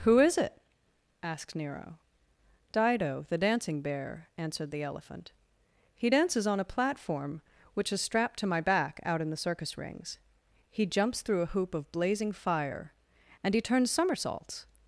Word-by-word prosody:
"Who 230 +1 +9
is 300 +6 +8
it?" - - 0 0.6
asked 165 -2 -7
Nero. 155 +1 -8 0.7
"Dido, 220 - +2
the 170 - +1
dancing 195 -6 +1
bear," 145 +3 -6
answered 155 -2 -5
the 150 -1 -5
elephant. 145 -1 -9 0.6
"He 235 - +1
dances 265 - +4
on 200 -2 +2
a - - -3
platform, 165 - -2 0.3
which 205 0 -1
is 195 -2 0
strapped 230 +1 +1
to 210 - -1
my 170 -3 +1
back 190 -2 +2
out 165 -1 0
in 155 - -2
the 155 - -3
circus 165 -1 -3
rings; - - -9 0.5
he 215 -2 +1
jumps 200 +6 +1
through 200 -5 +1
a 170 - 0
hoop 185 -1 -2
of 155 -1 -6
blazing 205 +5 +1
fire; 160 -8 -3 0.5
and 195 - +2
he 225 - +5
turns 250 +1 +3
somersaults." 335 +2 -1
185 Hz, 160 wpm, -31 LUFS, 160-225 Hz, 0.7 s, Who